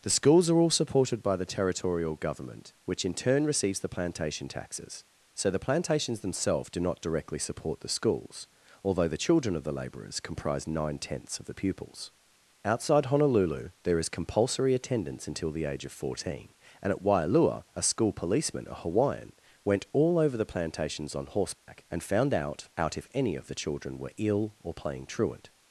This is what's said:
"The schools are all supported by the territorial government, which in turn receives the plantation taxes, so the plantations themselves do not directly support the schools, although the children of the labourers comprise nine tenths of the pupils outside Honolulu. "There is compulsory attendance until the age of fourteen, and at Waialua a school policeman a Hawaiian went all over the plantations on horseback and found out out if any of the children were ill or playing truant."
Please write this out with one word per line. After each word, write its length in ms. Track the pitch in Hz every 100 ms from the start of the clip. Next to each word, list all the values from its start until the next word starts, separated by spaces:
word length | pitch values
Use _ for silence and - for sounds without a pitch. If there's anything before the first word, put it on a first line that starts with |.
"The 60 | 104
schools 400 | - 139 170 165
are 80 | 165
all 140 | 165
supported 500 | - 151 139 131 113
by 140 | 101
the 100 | 95
territorial 680 | 92 - 95 90 92 85 80
government, 580 | 78 80 69 65 53 - _
which 200 | - 92
in 80 | 92
turn 320 | 85 123 139
receives 360 | 151 143 101 98
the 80 | 92
plantation 580 | - 87 - 78 - 67
taxes, 560 | 65 - - - - _ _ _
so 160 | - 101
the 80 | 92
plantations 640 | - 151 175 151 - 113
themselves 500 | 95 - - 78 -
do 80 | 87
not 240 | 87 -
directly 340 | 85 80 - 76
support 440 | - - 80 -
the 80 | -
schools, 580 | - 117 71 - - - _ _ -
although 240 | 98 90 85
the 180 | 78
children 300 | - 165 123
of 80 | 82
the 80 | 73
labourers 480 | 69 65 - 50 -
comprise 460 | - 80 80 71
nine 320 | 80 80 78 71
tenths 420 | - 67 - -
of 100 | -
the 80 |
pupils 580 | - 95 87 - - - _ _ _ _ _
outside 440 | 101 117 - 147 127
Honolulu. 640 | 143 147 117 87 67 78 _
"There 120 | 90 85
is 100 | 82
compulsory 680 | - 82 107 127 - 131
attendance 520 | 127 - 123 76 65 -
until 240 | 73 80
the 140 | 76
age 180 | 76 67
of 80 | 69
fourteen, 640 | - 69 60 92 69 - _ - -
and 120 | 95
at 100 | 95
Waialua 640 | 95 98 78 147 113 57 -
a 60 | 87
school 320 | - - 110
policeman 540 | - 85 120 - - -
a 80 |
Hawaiian 580 | - 85 92 135 64 55 _ _ _
went 220 | 101 98 -
all 260 | 135 165 170
over 180 | 156 120
the 80 |
plantations 680 | 104 92 82 - 76 - 73
on 100 | 71
horseback 600 | 69 104 90 - - - _
and 140 | 85
found 320 | - 98 143
out 340 | 101 73 - - -
out 220 | 80 -
if 80 | -
any 200 | 139 123
of 120 | 69 -
the 80 |
children 420 | 67 78 71 69 65
were 160 | 67 -
ill 400 | 107 104 107 -
or 160 | 85
playing 320 | - - 65 67
truant." 420 | - 95 58 - _ _